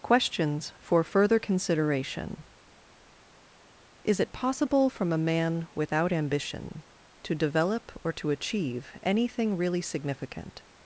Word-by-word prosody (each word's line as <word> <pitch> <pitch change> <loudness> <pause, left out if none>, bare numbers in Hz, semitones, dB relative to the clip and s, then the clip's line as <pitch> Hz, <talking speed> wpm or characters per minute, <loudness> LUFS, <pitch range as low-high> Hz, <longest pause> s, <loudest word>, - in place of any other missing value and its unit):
Questions 160 - +2
for 170 -1 +3
Further 205 +6 +5
Consideration. 155 -9 -1 1.6
Is 210 -2 +2
it - - 0
possible 265 +1 +2
from 190 -9 -2
a - - +2
man 165 +1 0
without 155 +3 +1
ambition 155 +2 -3 0.4
to 170 - -3
develop 160 +8 0
or 165 - -1
to 150 - -3
achieve 145 - -3
anything 220 +2 +1
really 175 0 0
significant? 145 -6 -7
165 Hz, 110 wpm, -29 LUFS, 155-205 Hz, 1.6 s, Further